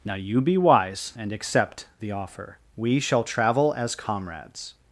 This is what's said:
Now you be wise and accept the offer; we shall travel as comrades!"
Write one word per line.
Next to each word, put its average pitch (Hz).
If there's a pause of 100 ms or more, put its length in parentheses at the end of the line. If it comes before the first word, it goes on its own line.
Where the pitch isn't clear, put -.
Now 101
you 98
be 175
wise 113
and 104
accept - (120)
the 104
offer; 98 (180)
we 120
shall 123
travel 127
as 120
comrades!" 92 (180)